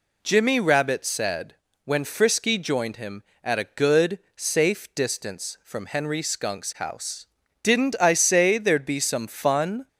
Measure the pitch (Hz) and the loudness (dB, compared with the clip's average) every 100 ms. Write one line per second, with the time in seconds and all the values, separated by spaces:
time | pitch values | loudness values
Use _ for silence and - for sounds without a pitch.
0 | _ _ - 208 233 262 170 139 135 127 | _ _ 0 2 4 2 4 4 2 -2
1 | - - 104 85 - _ _ _ - 147 | -4 -4 -2 -4 -8 _ _ _ -4 -4
2 | 139 - 220 - 226 220 160 131 113 110 | -4 2 2 2 -2 -2 0 -2 -2 -8
3 | 107 101 _ _ 120 110 104 - 143 151 | -10 -12 _ _ -2 -2 -2 0 4 4
4 | 170 196 _ - - 160 160 208 - - | 4 -2 _ -8 -2 2 2 0 -8 -4
5 | 123 - 107 90 - - _ 113 95 147 | -4 -4 -8 -10 -12 -12 _ -10 -6 -6
6 | 151 156 156 - 110 98 - - 85 - | -4 -6 -6 -6 -6 -6 -10 -8 -10 -8
7 | - - - _ _ _ 214 233 269 - | -10 -12 -16 _ _ _ 0 2 2 2
8 | 175 165 - 180 180 220 208 151 139 139 | 2 4 4 4 4 2 2 0 0 -4
9 | - 127 113 - 147 139 165 220 269 | -2 -4 -6 -2 2 2 0 -6 -10